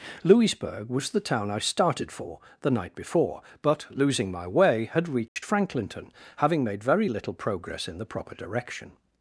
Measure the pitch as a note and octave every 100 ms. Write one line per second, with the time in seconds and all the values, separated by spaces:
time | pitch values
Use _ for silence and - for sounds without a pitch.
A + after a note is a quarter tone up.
0 | - - E3 A#3 A3 - - G2+ A2 B2
1 | - G#3 - A#2+ G#2 G#2 - - F3 -
2 | - - D2+ E2 - - D3 A#2 F2+ -
3 | B2 F3 A2+ - - - D3 D3+ - -
4 | C#3 B2 G2 F2+ F2+ A2 F#3 A2+ A2+ E3
5 | E3+ B2+ A2+ - - G#3 G3 C3 G2 -
6 | - - - - D3 D#3+ A#2 G2+ A2+ F3
7 | G#3 G#2 - - - F#2+ D#2+ D#2+ - E2+
8 | G#2+ - - - E2+ A2+ - - - -
9 | _ _